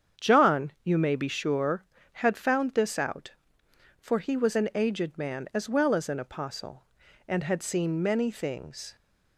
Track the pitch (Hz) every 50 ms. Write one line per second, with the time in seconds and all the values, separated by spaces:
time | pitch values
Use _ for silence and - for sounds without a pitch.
0 | _ _ _ - - - 226 285 294 202 151 139 139 151 - _ _ 180 175 165
1 | 160 147 143 131 143 135 - - - 156 147 139 139 139 165 190 _ _ _ _
2 | _ _ _ - - 233 220 - - 262 262 269 269 254 - - 220 214 - -
3 | 143 127 - - _ - - _ _ _ _ _ _ _ _ _ _ - _ _
4 | _ - 233 220 - - 277 254 240 220 - 226 214 - - 208 220 226 208 -
5 | 175 160 - - 151 139 131 131 135 - - 214 208 - 226 285 302 294 226 165
6 | 160 - 143 139 127 _ - - 143 135 - - - - - 131 _ _ _ _
7 | _ - - _ _ - 185 180 151 156 190 170 - - - 180 170 165 160 160
8 | 175 196 214 226 240 233 214 - - 143 127 - - - 139 - - - - _
9 | _ _ _ _ _ _ _